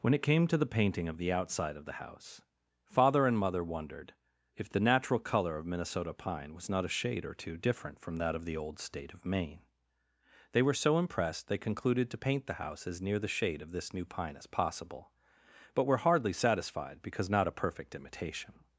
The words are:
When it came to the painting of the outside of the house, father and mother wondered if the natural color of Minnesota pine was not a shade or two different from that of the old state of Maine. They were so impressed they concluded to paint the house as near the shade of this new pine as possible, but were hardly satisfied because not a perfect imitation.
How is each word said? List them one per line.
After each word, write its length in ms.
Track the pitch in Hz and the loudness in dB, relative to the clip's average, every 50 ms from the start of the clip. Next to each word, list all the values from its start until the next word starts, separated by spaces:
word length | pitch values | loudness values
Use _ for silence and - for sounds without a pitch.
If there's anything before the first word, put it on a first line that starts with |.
When 140 | - 120 139 | 6 4 4
it 80 | 143 - | 4 4
came 240 | 143 151 165 170 | 4 6 6 6
to 100 | 165 175 | 4 4
the 160 | 151 151 - - | 2 2 2 4
painting 340 | 113 104 101 85 90 85 | 4 4 4 4 0 -2
of 120 | 82 80 82 | -4 -4 -2
the 120 | 87 90 | 0 0
outside 460 | 90 90 92 - - - 85 76 73 | 2 0 0 -2 -2 -2 -2 -2 -4
of 80 | 73 73 | -6 -10
the 160 | 73 73 - | -10 -10 -10
house, 400 | - - - 73 - - - - _ _ _ _ _ _ _ _ _ | -10 -12 -14 -16 -18 -18 -18 -20 _ _ _ _ _ _ _ _ _
father 420 | _ - 131 127 139 139 143 139 | _ 4 6 6 6 6 6 4
and 100 | 127 117 | 4 4
mother 260 | 107 98 95 90 90 87 | 4 2 2 0 0 -2
wondered 520 | 85 82 80 78 71 71 71 73 - _ _ _ _ _ _ _ _ _ | -2 -4 -4 -6 -8 -10 -12 -14 -16 _ _ _ _ _ _ _ _ _
if 100 | - 110 | -10 -10
the 120 | - - 98 | -2 0 2
natural 400 | 104 117 127 131 131 - 135 110 | 4 6 6 4 4 0 -2 -2
color 380 | - - - 107 90 85 78 | 0 2 2 2 2 2 -2
of 80 | 78 80 | -4 -4
Minnesota 460 | 85 90 87 87 - - 92 85 82 | -4 -2 -2 -4 -2 -4 -4 -4 -4
pine 440 | - - - - - 71 71 76 78 | -8 -6 -6 -6 -6 -6 -8 -10 -12
was 120 | 90 - | -12 -6
not 180 | - 98 95 90 | -2 0 0 0
a 80 | 90 - | 0 -2
shade 300 | - - 120 120 - - | -2 -2 -2 -2 -2 -4
or 120 | 71 - | -6 -10
two 200 | - - 82 82 | -8 -8 -10 -8
different 440 | 85 - 123 120 - - - 71 - | 0 0 0 0 0 -6 -12 -12 -10
from 160 | - 82 82 | -8 -6 -4
that 180 | 82 85 82 80 | -2 0 0 0
of 120 | 80 82 | -2 -4
the 120 | 85 80 | -4 -4
old 220 | 78 76 78 76 - | -4 -4 -6 -8 -10
state 340 | - - - 73 69 73 - | -12 -10 -10 -10 -10 -10 -16
of 120 | - - | -8 -4
Maine. 360 | 90 95 95 85 76 76 85 - _ _ _ _ _ _ _ _ _ _ _ _ _ _ - - _ - | -2 0 0 0 -2 -8 -16 -20 _ _ _ _ _ _ _ _ _ _ _ _ _ _ -20 -20 _ 2
They 100 | 120 127 | 4 4
were 100 | 143 135 | 4 2
so 240 | - - 151 151 | 4 4 4 4
impressed 520 | 165 180 175 - - 87 82 85 - - - | 4 2 0 0 0 0 0 -2 -6 -4 -2
they 100 | 104 98 | -2 -2
concluded 500 | - 113 107 - - 127 123 123 123 123 | 0 -2 -4 0 2 2 2 2 0 -2
to 80 | - | -4
paint 300 | - - 135 135 139 - | -4 0 0 0 0 -2
the 160 | - 90 - | -6 -6 -6
house 260 | - 76 76 - - | -6 -8 -8 -8 -8
as 140 | 92 87 87 | -8 -6 -4
near 180 | 92 98 104 104 | -2 0 0 0
the 80 | 107 | 0
shade 340 | 101 - - 113 95 78 73 | -2 -2 0 0 -2 -2 -4
of 100 | 78 80 | -8 -6
this 200 | 87 87 - - | -6 -6 -6 -4
new 140 | - 92 87 | -6 -6 -6
pine 320 | - - - 87 78 73 | -6 -6 -6 -6 -6 -6
as 80 | 71 - | -10 -16
possible, 680 | - - - 90 78 - - 82 - - 67 - _ _ _ _ _ _ _ _ _ - - - - _ | -6 -2 0 0 0 -2 -6 -12 -12 -12 -14 -14 _ _ _ _ _ _ _ _ _ -20 -20 -20 -4 _
but 120 | - 131 | 0 2
were 220 | 135 135 123 - | 2 2 4 4
hardly 240 | 170 175 160 117 101 | 4 4 4 2 0
satisfied 720 | 92 - - 117 110 87 - - - 80 71 67 76 - | 0 2 2 2 2 2 -2 -6 -6 -6 -8 -8 -12 -12
because 280 | - - - - 98 90 | -12 -8 -4 -4 0 2
not 180 | 104 101 95 | 4 4 4
a 140 | 85 - - | 2 0 -2
perfect 320 | - 85 - - - _ - | -4 -4 -4 -6 -14 _ -12
imitation. 680 | 71 69 - - - - 80 - - - - - - _ _ _ | -14 -12 -14 -10 -8 -8 -6 -6 -8 -12 -12 -16 -20 _ _ _